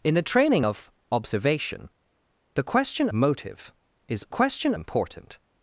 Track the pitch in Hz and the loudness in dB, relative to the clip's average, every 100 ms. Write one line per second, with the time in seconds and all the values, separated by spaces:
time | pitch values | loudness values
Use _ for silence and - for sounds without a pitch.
0 | 156 165 165 247 302 202 107 104 - _ | 2 2 2 2 4 4 2 -2 -12 _
1 | _ 120 110 107 127 151 - - 90 _ | _ -4 0 0 0 0 -4 -8 -14 _
2 | _ _ _ _ _ - - 240 269 - | _ _ _ _ _ -6 0 0 0 0
3 | 269 107 139 143 - - - _ _ _ | 0 2 2 0 -6 -14 -20 _ _ _
4 | _ 107 - - 262 - 294 214 - 123 | _ -6 -4 0 0 2 -2 -2 -2 -2
5 | 92 - - - _ _ | -2 -8 -18 -20 _ _